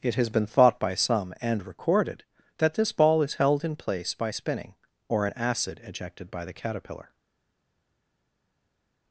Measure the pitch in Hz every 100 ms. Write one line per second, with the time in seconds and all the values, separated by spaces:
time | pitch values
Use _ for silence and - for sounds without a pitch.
0 | 131 113 117 110 107 - 127 - 98 92
1 | - 113 90 - 117 110 92 - - 196
2 | 127 92 _ _ _ - 160 - 220 -
3 | 156 160 143 - 143 143 165 151 - 92
4 | 87 - 110 - - 123 - - _ _
5 | _ 110 101 - 117 117 - 82 113 98
6 | 87 - 90 90 85 - 113 107 - 82
7 | - _ _ _ _ _ _ _ _ _
8 | _ _ _ _ _ _ _ _ _ _
9 | _